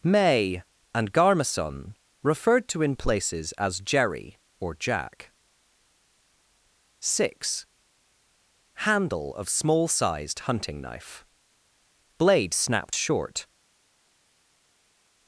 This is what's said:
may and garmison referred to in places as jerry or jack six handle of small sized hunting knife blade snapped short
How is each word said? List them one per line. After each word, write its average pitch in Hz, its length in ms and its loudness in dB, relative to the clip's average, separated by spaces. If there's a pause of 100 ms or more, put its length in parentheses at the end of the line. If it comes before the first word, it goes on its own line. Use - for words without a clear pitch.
may 139 600 4 (320)
and 110 180 0
garmison 101 800 2 (300)
referred 226 460 2
to 165 120 -2
in 143 140 2
places 92 640 -2
as 92 220 -2
jerry 95 580 -2 (200)
or 87 140 -6
jack 82 580 -6 (1700)
six - 680 -2 (1200)
handle 139 480 0
of 98 120 -8
small 160 400 2
sized 78 640 -2
hunting 87 300 -4
knife - 420 -14 (920)
blade 160 380 4
snapped - 420 -2
short - 540 -4 (1800)